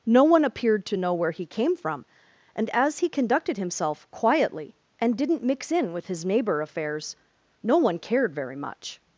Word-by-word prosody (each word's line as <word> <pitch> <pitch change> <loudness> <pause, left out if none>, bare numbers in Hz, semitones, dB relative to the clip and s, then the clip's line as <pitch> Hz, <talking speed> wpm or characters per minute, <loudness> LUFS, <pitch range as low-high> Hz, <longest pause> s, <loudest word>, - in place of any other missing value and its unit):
No 245 +3 +8
one 325 +1 +7
appeared 220 -6 +1
to 205 - -2
know 180 -1 0
where 170 -1 0
he 175 +2 -9
came 250 - 0
from 350 - -6 0.5
and, 220 0 -2
as 275 +6 +2
he 350 - +2
conducted 280 - 0
himself 170 -5 -3
quietly 230 +6 +1 0.3
and 235 0 +2
didn't 295 +1 0
mix 270 +4 -2
in 335 - +1
with 175 +2 -8
his 180 -2 -6
neighbor' 200 - +1
affairs, 155 -1 -6 0.5
no 255 +10 +4
one 175 - +2
cared 235 - 0
very 135 -3 -7
much. 145 +1 -10
225 Hz, 185 wpm, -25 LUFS, 170-275 Hz, 0.5 s, No